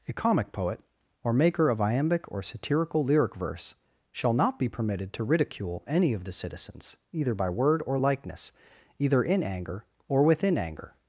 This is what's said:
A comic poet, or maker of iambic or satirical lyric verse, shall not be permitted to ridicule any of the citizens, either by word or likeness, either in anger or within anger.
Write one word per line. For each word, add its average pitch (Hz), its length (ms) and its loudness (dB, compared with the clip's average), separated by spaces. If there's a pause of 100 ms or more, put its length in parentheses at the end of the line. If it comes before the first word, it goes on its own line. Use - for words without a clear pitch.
A 127 60 -8
comic 180 380 0
poet, 95 280 -2 (440)
or 117 100 2
maker 156 360 4
of 110 100 0
iambic 139 520 0
or 98 100 -6
satirical 151 600 -2
lyric 135 320 2
verse, 90 400 -6 (360)
shall 120 220 0
not 156 260 2
be 127 80 0
permitted 101 460 -4
to 117 100 -6
ridicule 107 640 -2
any 151 260 2
of 92 120 -6
the 95 60 -6
citizens, - 680 -8 (160)
either 139 200 0
by 98 160 0
word 135 360 2
or 135 120 -2
likeness, 131 560 -2 (460)
either 135 240 2
in 190 220 0
anger 92 400 -6 (240)
or 139 160 4
within 160 340 4
anger. 82 360 -6 (140)